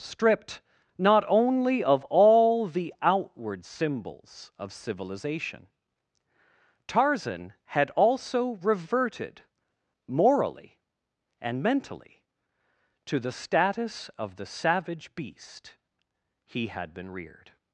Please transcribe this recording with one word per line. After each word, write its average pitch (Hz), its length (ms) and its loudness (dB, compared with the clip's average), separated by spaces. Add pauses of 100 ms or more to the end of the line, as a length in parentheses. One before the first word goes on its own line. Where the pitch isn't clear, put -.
Stripped - 580 0 (360)
not 208 300 4
only 254 560 2
of 135 220 2
all 226 600 6
the 170 260 -4 (120)
outward 120 600 -2
symbols - 960 -8
of 101 160 -10
civilization, 98 920 -8 (1200)
Tarzan 123 680 -2 (120)
had 143 300 0
also 240 600 0
reverted 190 840 -4 (680)
morally 131 720 0 (600)
and 123 220 -4
mentally - 600 -4 (800)
to 139 160 -2
the 123 100 -6
status 196 800 -2 (100)
of 101 160 -8
the 101 100 -10
savage 170 680 -4
beast - 640 -14 (680)
he 117 220 -8
had 87 260 -10
been 92 180 -12
reared. 80 420 -16 (220)